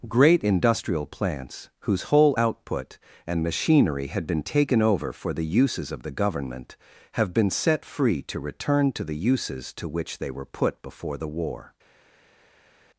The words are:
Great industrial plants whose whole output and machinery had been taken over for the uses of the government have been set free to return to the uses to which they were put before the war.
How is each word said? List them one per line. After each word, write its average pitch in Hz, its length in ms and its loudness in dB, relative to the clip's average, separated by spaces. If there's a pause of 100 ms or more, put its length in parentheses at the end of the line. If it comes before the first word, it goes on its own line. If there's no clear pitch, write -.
Great 151 360 6
industrial 95 640 2
plants 73 640 -6 (120)
whose - 280 -2
whole 147 280 6
output 104 600 -4 (300)
and 85 160 0
machinery 82 640 2
had 82 180 -4
been 80 160 0
taken 135 400 2
over 101 300 2
for - 220 -6
the 80 120 -4
uses 85 460 0
of 67 120 -8
the 76 80 -6
government 69 640 -4 (360)
have 98 200 -2
been 104 160 4
set - 340 0
free 104 380 0
to - 180 -10
return 139 540 0
to 104 100 -6
the 76 140 -4
uses 85 560 -2
to 87 160 -8
which 80 300 -6
they 73 120 -6
were 67 140 -8
put - 360 -4
before - 360 -8
the 78 100 -6
war. 76 460 -6 (1300)